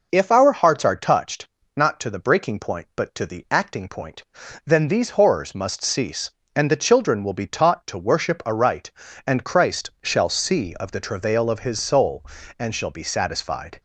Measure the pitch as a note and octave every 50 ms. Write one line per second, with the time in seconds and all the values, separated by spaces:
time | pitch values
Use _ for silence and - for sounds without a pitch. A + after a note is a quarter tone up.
0 | _ _ - F#3 F#3+ - A#3 B3 C#4 C#4+ B3+ - - E3 D#3 - - A2 F#2+ -
1 | - - D3 F2+ C#2 - - - - _ _ _ _ _ _ C#3+ D3 D3+ - _
2 | - B2 G2+ F#2 - B2 D3+ G3 - - G#2+ G2+ - - F#2 E2+ D#2+ _ _ -
3 | G#2+ - _ - G#2 D#2+ F2+ F2 - _ - D#3+ G3+ - - A2 F#2+ - - -
4 | - - - - _ _ _ - - - - - _ C#3 D#3+ D#3+ D#3+ C#3 F#3 A#3
5 | B3 - - - G#3 F#3 G#2 D#2 C#2 - - G2 F#2+ F#2+ - - - - - D3+
6 | A#2+ D#2+ D#2 - - - _ _ _ _ _ D3 D3+ C#3+ D#3 D3 - - A#3 C4
7 | A3 D#3 A#2+ G2+ G2 G2 F#2 G2+ G2+ - - - D#3+ E3+ E3+ - _ - - F#2
8 | F2 G#2+ D3+ E3 - - E3+ F3 - A#2 A2 A2 A#2+ B2 F2 D2+ - - _ -
9 | - - - - _ C#3 C3 B2 - - - F3+ E3 A2 - - - - _ _
10 | - - - A#2 F#2 E2+ - - - - F#3+ E3 G#2 E2+ - - G2 F#2+ - G2
11 | - - A2 F#2 - A2 A2 A2+ A#2 A#2 A2+ G2+ - B2+ A2+ G#2 - - C#3+ C#3
12 | A2+ D#2+ C#2 C#2+ - - - - - - - _ A#2+ A2+ G#2+ - - E2 C#2+ E2+
13 | - - - A2+ F#2 E2 - - - - D2 B1 C#2+ D#2+ - -